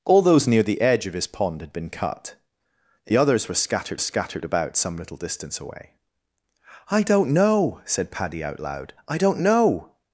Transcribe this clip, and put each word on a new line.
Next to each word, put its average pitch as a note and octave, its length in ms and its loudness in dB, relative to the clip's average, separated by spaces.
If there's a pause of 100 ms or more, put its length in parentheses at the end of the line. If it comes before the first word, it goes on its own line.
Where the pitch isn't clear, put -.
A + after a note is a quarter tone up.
All F#3+ 180 6
those E3+ 260 6
near A2+ 160 4
the G2+ 180 0
edge A#2+ 260 2
of F2 60 -8
his F2 140 -6
pond E2 340 -4
had D#2 100 -12
been E2 180 -8
cut. - 460 -8 (680)
The G#2+ 120 2
others C3+ 300 2
were F2 80 -8
scattered - 460 -4
scattered - 460 -6
about E2 320 -2
some F2 200 -4
little E2 200 -12
distance D#2 420 -10
away. - 360 -16 (960)
"I G#3 120 2
don't F#3+ 300 2
know," G3 520 2
said - 260 -4
Paddy E2 320 -6
out D2 160 -8
loud. C#2+ 340 -10 (140)
"I D#3 100 -6
don't F#3 220 2
know." F#3+ 560 0 (180)